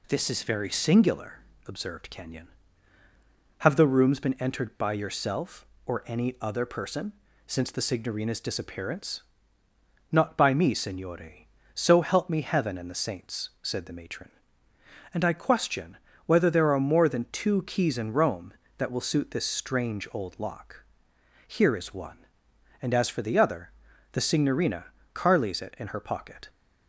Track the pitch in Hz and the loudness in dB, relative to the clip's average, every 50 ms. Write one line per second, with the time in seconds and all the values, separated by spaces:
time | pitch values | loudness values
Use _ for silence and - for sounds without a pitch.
0 | _ - 143 135 - - 123 - - - 110 104 104 - - - - 151 165 220 | _ -2 -2 -2 0 -2 -2 -4 -2 -2 -2 -2 -2 -2 -2 0 4 6 6 8
1 | 202 170 92 - - - - - - - - _ _ - 98 - - 95 85 - | 6 6 2 -2 -8 -16 -18 -20 -20 -20 -20 _ _ -14 -12 -8 -8 -8 -8 -10
2 | - - - - 87 82 82 80 82 - - _ _ _ _ _ _ _ _ _ | -16 -16 -14 -14 -14 -14 -14 -16 -18 -20 -20 _ _ _ _ _ _ _ _ _
3 | _ _ _ _ _ _ _ _ _ _ _ _ - 156 139 147 156 139 131 131 | _ _ _ _ _ _ _ _ _ _ _ _ 4 4 6 6 4 6 6 6
4 | 131 131 143 - - 135 131 - 131 127 - - 127 107 _ _ 110 104 107 104 | 6 6 4 2 -2 -4 -2 -2 -4 -4 -4 -4 -8 -8 _ _ -4 -2 -2 -4
5 | 101 95 - - - 107 98 120 175 - - - - _ _ _ _ - 123 - | -4 -6 -6 -6 -4 -4 -4 -4 -6 -8 -14 -20 -20 _ _ _ _ -6 -6 -6
6 | - - 117 117 120 127 127 _ - 107 101 120 123 - - 117 98 - - 143 | -6 -6 -4 -2 -2 -4 -4 _ -8 -6 -4 -4 -6 -6 -6 -8 -8 -6 -8 -8
7 | 185 214 - _ _ _ _ _ _ - - 135 127 - - 131 120 - 131 117 | -8 -8 -12 _ _ _ _ _ _ -6 -2 -2 -2 -2 -2 -4 -2 -2 -2 -2
8 | 113 120 104 107 107 113 113 - - 113 - - 110 - - - 95 104 151 202 | -2 -4 -4 -2 -2 -2 -4 -4 -4 -6 -6 -6 -8 -8 -8 -8 -6 -6 -8 -8
9 | - - - - _ _ _ _ _ _ _ _ _ _ _ _ _ _ _ _ | -8 -12 -12 -12 _ _ _ _ _ _ _ _ _ _ _ _ _ _ _ _
10 | _ _ 156 160 156 160 - - 147 139 131 147 180 139 104 - - 107 95 92 | _ _ 2 2 2 2 4 4 4 6 6 4 4 2 2 0 -4 -6 -6 -8
11 | 92 90 87 85 87 80 - - - _ _ _ _ _ _ - - - 175 175 | -8 -10 -10 -12 -14 -18 -20 -20 -20 _ _ _ _ _ _ -2 6 6 6 6
12 | 165 - 190 180 - - 165 156 135 - - 147 117 107 92 90 87 87 90 - | 6 4 2 2 2 2 -2 -2 -2 0 0 0 0 -2 -6 -6 -8 -8 -6 -6
13 | - 113 101 90 _ - - - - - _ _ - - - 98 87 - 85 85 | -6 -6 -6 -10 _ -12 -10 -10 -10 -12 _ _ -8 -6 -6 -6 -6 -8 -14 -14
14 | 85 82 - - - - _ _ _ _ _ _ _ _ _ _ _ - - - | -12 -14 -14 -14 -14 -20 _ _ _ _ _ _ _ _ _ _ _ -20 -20 -20
15 | - - - 175 180 175 165 170 - - - 214 - - - - 85 90 - - | -20 -8 -2 0 0 0 0 0 2 2 2 2 2 -4 -6 -8 -10 -14 -20 -20
16 | _ _ _ _ _ - 160 170 170 175 160 165 160 151 143 135 135 139 156 170 | _ _ _ _ _ 4 4 4 6 4 4 4 4 4 4 2 2 2 4 4
17 | 170 147 135 120 120 _ - - - 214 208 196 - - - - 180 160 123 120 | 4 4 2 -2 -6 _ -8 -4 0 0 0 0 -2 -2 -2 0 0 2 0 -2
18 | 110 110 110 139 160 147 101 87 87 98 - _ _ _ _ - 131 117 123 123 | -4 -2 0 2 2 2 0 -4 -10 -16 -20 _ _ _ _ -6 -6 -4 -2 -4
19 | - - - 147 - - - 120 - - - - - - 131 127 123 117 107 101 | -2 0 0 0 0 0 -4 -4 -2 -2 -4 -4 -6 -2 -2 -2 -2 -2 -4 -6
20 | - - - 110 95 90 - - 107 101 - - - _ - - _ _ _ _ | -6 -8 -8 -8 -8 -8 -8 -8 -8 -8 -8 -12 -18 _ -20 -20 _ _ _ _
21 | _ _ _ _ _ _ _ _ _ _ - - 220 156 113 90 - - - 95 | _ _ _ _ _ _ _ _ _ _ 2 4 4 4 4 0 -6 -10 -10 -10
22 | - - - _ _ _ _ _ _ _ _ _ _ _ _ _ - 123 120 120 | -12 -12 -16 _ _ _ _ _ _ _ _ _ _ _ _ _ -4 0 2 2
23 | 120 - - - 107 107 123 202 220 - 90 85 90 - _ - _ _ _ _ | 2 0 -4 -6 -4 0 2 2 2 2 0 -10 -12 -18 _ -20 _ _ _ _
24 | _ _ - 131 - - - 151 147 139 131 143 180 120 92 82 - - _ _ | _ _ -4 -2 0 2 2 2 2 2 2 2 0 0 -2 -4 -10 -16 _ _
25 | _ _ _ - - 175 185 165 120 101 87 - - - - - 120 101 - 104 | _ _ _ 0 2 4 4 4 2 -2 -4 -8 -10 -12 -10 -10 -10 -8 -8 -8
26 | - - 104 - - - - - - - _ _ _ _ _ _ _ | -6 -6 -6 -6 -6 -16 -20 -20 -20 -20 _ _ _ _ _ _ _